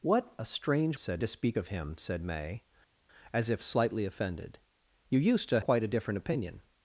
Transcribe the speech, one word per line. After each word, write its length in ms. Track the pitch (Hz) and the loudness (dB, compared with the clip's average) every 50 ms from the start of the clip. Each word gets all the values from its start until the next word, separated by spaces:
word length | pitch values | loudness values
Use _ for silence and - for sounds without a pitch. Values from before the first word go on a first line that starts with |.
"What 320 | - 156 202 247 - - - - | 4 4 2 2 2 -2 -10 -10
a 60 | 120 | -8
strange 520 | - - - - - 143 147 156 160 151 | -6 -6 -4 0 2 2 4 2 2 0
said 260 | - - - 90 82 | -2 -2 -4 -2 0
to 80 | 113 | -2
speak 300 | 107 - - - 120 110 | -4 -2 0 0 0 0
of 140 | 110 90 - | 0 -4 -2
him!" 300 | 101 87 78 73 85 - | -4 -4 -4 -4 -4 -6
said 260 | - - 92 85 85 | -4 -4 -4 -4 -2
May, 380 | 87 80 78 76 78 95 113 _ _ _ _ _ _ _ _ _ _ - - - - | -4 -4 -4 -4 -6 -8 -10 _ _ _ _ _ _ _ _ _ _ -20 -20 -16 -4
as 200 | - 117 113 113 | -2 -2 2 2
if 100 | 113 98 | 0 0
slightly 420 | - - - 123 117 113 98 107 104 | -2 0 2 2 2 2 2 -2 -2
offended. 540 | 95 - - 107 92 87 85 85 - - - _ _ _ _ _ _ _ _ _ _ | -2 -2 -2 -2 -2 -2 -6 -8 -12 -14 -20 _ _ _ _ _ _ _ _ _ _
"You 100 | 135 131 | 2 4
used 280 | 151 220 247 214 - - | 4 4 2 2 2 2
to 100 | 131 113 | 0 2
quite 240 | 101 - 123 120 110 | 4 4 2 2 2
a 80 | 104 | 0
different 280 | 117 113 - - 101 98 | 0 -2 0 0 -4 -2
opinion." 420 | - - 165 143 98 82 - - - _ _ _ | -2 -2 -2 -2 -2 -6 -10 -14 -20 _ _ _